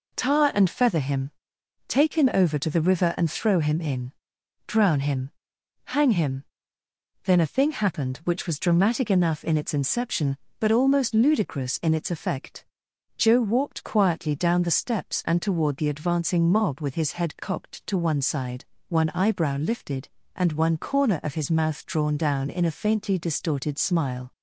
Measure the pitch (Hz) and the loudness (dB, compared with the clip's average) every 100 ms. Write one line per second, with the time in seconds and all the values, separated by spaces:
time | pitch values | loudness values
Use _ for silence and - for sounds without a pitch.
0 | _ - 254 294 294 - 190 - 247 170 | _ -6 -2 2 2 2 0 2 2 2
1 | 135 135 135 _ _ _ _ _ - 254 | 0 -2 -4 _ _ _ _ _ -4 0
2 | 302 330 277 196 175 147 156 165 165 185 | 2 4 2 4 2 2 0 0 2 2
3 | 170 - 165 - 220 185 151 156 160 127 | 0 0 -2 0 0 2 2 0 -2 -4
4 | 123 _ _ _ _ _ - 220 202 143 | -6 _ _ _ _ _ -4 2 4 2
5 | 143 135 131 _ _ _ _ _ - 277 | 0 -2 -4 _ _ _ _ _ -4 2
6 | 294 175 147 135 - _ _ _ _ _ | 2 2 0 -2 -10 _ _ _ _ _
7 | _ _ - 180 160 - 285 285 208 - | _ _ 2 2 2 2 0 2 -2 0
8 | 127 131 - 175 - 151 180 170 202 240 | -4 -2 -2 -2 -4 -2 2 4 4 2
9 | 226 185 170 156 - 156 - 143 139 - | 0 2 2 0 0 -2 0 -2 -2 -4
10 | 240 - 143 139 - _ 214 226 269 277 | -4 -2 -2 -4 -10 _ 0 2 2 2
11 | 262 220 269 285 196 139 127 - 160 156 | 2 2 2 2 -2 -4 -6 -2 0 0
12 | - 170 196 135 - - _ _ _ _ | -2 -4 -4 -4 -8 -20 _ _ _ _
13 | _ - 226 240 214 233 285 - - 214 | _ -2 2 2 2 0 -2 -8 -2 2
14 | 190 165 156 147 170 175 170 - - 214 | 2 2 -2 0 2 2 0 -2 -2 -4
15 | - - - 170 - 170 151 139 151 143 | -4 -6 -2 0 0 0 0 0 -2 -2
16 | 175 175 165 175 170 208 190 135 143 165 | -2 -2 0 0 2 2 0 -2 -4 -2
17 | 156 - 170 - - - - - - 185 | -6 -4 -6 -6 -6 -6 -8 -18 -6 -2
18 | 165 147 - 147 127 127 - - _ 165 | 0 0 -2 -4 -4 -8 -12 -20 _ 0
19 | 160 170 208 214 151 139 160 233 - 135 | 0 0 0 2 -2 0 -2 -4 -4 -6
20 | - - _ - 180 151 160 160 - 277 | -6 -20 _ -2 0 2 0 0 -2 0
21 | 269 175 165 160 143 160 160 151 - 156 | 2 0 -2 -4 0 0 0 -4 -4 -2
22 | 151 147 156 139 135 - 170 - 214 220 | -2 0 0 0 -2 0 -2 0 -2 -2
23 | - 190 170 - - 143 151 143 - 175 | 0 -2 -2 -4 -2 -2 -2 -4 -2 0
24 | 139 123 127 _ | 0 -4 -8 _